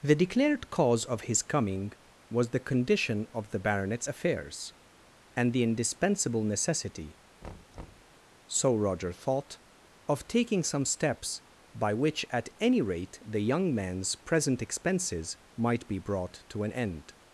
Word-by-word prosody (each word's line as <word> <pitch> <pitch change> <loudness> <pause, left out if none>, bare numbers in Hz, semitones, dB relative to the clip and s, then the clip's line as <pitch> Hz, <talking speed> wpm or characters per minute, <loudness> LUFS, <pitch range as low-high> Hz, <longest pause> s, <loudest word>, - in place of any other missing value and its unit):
The 150 +1 +7
declared 250 - +3
cause 120 -1 +4
of 120 -3 -3
his 115 -3 +3
coming 100 -1 -1 0.4
was 120 +1 +2
the 130 - 0
condition 125 - +1
of 110 -1 -6
the 110 - -2
baronet's 105 +3 0
affairs - - -3 0.6
and 120 -1 +3
the 125 -1 +3
indispensable 115 - +2
necessity, 105 - -1 1.3
so 130 -3 +4
Roger 95 -4 0
thought, 135 +9 -3 0.5
of 145 - 0
taking 230 -6 +2
some 145 -2 0
steps - - 0 0.3
by 105 -1 0
which 150 +7 +1
at 120 -2 -1
any 235 0 +5
rate 90 - -4
the 110 -1 -2
young 140 - +2
man's 95 -2 -1
present 145 -6 +1
expenses 175 - -1 0.2
might 120 +1 +1
be 100 -3 -3
brought 95 -2 -5
to 105 -3 -5
an 105 - -2
end. 100 - -5
120 Hz, 140 wpm, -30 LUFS, 105-145 Hz, 1.3 s, The